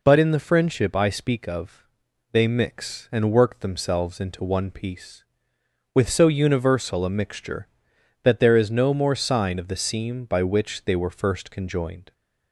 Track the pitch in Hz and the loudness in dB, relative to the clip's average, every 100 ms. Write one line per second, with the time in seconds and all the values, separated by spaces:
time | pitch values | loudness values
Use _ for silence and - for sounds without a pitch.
0 | - 147 160 156 - 170 165 - 98 95 | 6 6 4 0 2 2 2 -2 -2 0
1 | 104 - - 117 - 87 85 _ _ _ | -2 -2 -6 -6 -6 -8 -10 _ _ _
2 | _ _ _ 113 113 120 101 - - - | _ _ _ 0 2 0 -2 -6 -14 -14
3 | - 113 107 113 104 - 98 90 - 87 | -8 -2 2 4 2 0 -8 -8 -4 -2
4 | 87 87 95 - 92 95 95 - 98 92 | -2 -6 -10 -6 -2 -2 -2 -8 -10 -10
5 | - - _ _ _ _ _ _ _ 135 | -18 -20 _ _ _ _ _ _ _ 0
6 | 117 - 165 143 147 139 131 131 - 90 | 2 4 4 4 2 2 2 0 -2 -4
7 | 92 101 101 - - - - _ _ _ | -2 -2 -4 -8 -10 -12 -12 _ _ _
8 | _ _ 127 117 117 117 104 117 131 143 | _ _ 0 4 6 6 4 0 0 0
9 | 143 135 - 123 95 90 90 95 - 110 | -2 -2 -2 0 0 -4 -6 -6 -4 -6
10 | 113 127 123 90 92 104 - - - 92 | -6 -8 -4 -2 0 0 -2 -8 -2 -2
11 | 90 - 101 92 - - 92 90 85 87 | -2 -2 -4 -4 -8 -10 -6 -6 -6 -10
12 | - _ _ _ _ | -20 _ _ _ _